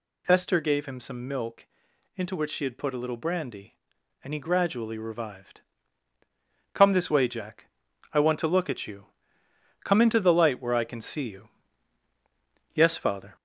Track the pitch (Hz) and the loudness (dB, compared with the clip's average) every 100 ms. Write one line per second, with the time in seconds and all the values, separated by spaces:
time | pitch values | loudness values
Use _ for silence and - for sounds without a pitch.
0 | _ _ - 180 - 170 151 143 143 127 | _ _ 2 4 4 0 2 0 -2 -8
1 | - 123 127 139 117 - - _ _ _ | -8 -8 -4 -4 -4 -8 -20 _ _ _
2 | _ - 180 175 151 - 135 117 143 123 | _ -6 -4 -2 -4 -2 -4 -2 -4 -4
3 | 123 120 160 175 135 107 101 _ _ _ | -6 -4 -4 -4 -6 -10 -16 _ _ _
4 | _ _ - 147 147 180 175 127 110 110 | _ _ -8 -8 0 0 2 -2 -6 -6
5 | 113 110 110 95 98 - _ _ _ _ | -6 -6 -8 -10 -20 -20 _ _ _ _
6 | _ _ _ _ _ _ _ - 196 190 | _ _ _ _ _ _ _ 4 6 6
7 | - 147 127 117 104 - _ _ _ _ | 2 2 0 -4 -10 -18 _ _ _ _
8 | - 151 151 151 160 180 175 123 - 98 | -2 2 2 2 0 0 0 -6 -8 -12
9 | 98 _ _ _ _ _ _ _ - 208 | -18 _ _ _ _ _ _ _ 2 4
10 | 233 220 185 170 160 131 123 120 117 117 | 4 4 4 4 4 2 -2 -2 -2 -6
11 | - 156 123 95 110 _ _ _ _ _ | -6 -6 -6 -10 -20 _ _ _ _ _
12 | _ _ _ _ _ _ _ - 165 - | _ _ _ _ _ _ _ 2 2 4
13 | 117 101 101 - | -2 -4 -12 -20